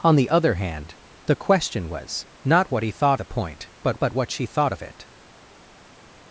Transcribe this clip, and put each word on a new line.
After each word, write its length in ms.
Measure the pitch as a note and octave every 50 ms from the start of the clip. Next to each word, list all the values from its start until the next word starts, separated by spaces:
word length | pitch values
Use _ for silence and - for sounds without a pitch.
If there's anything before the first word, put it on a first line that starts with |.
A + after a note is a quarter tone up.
| -
On 120 | E3+ D#3+
the 160 | C#3+ B2+ -
other 240 | D#3+ F3 D#3+ D3 G2
hand, 400 | F2 F#2+ F2 D#2+ D2+ D2 D#2 - - - - - - -
the 80 | - C#3+
question 520 | - - - G3 F3 - - - G#2+ F2+
was, 380 | D#2+ E2+ C#2 B1+ - - - - - - - -
not 280 | C3 - F3+ F#3 -
what 100 | C3 A2
he 80 | A2 A2
thought 300 | - - D3 C#3+ C#3
the 80 | B2 G2+
point, 460 | - - A#2+ G2 D#2+ D2 - - - - -
but 160 | - B2+ A2+ -
but 160 | C#3+ C3+
what 180 | A#2+ B2+ B2 -
she 140 | - - C3
thought 280 | - - D3+ D3 C3+
of 100 | G2 -
it. 260 | - - - - - - - - - - - - - - - - - - - - - - - - - - - - - -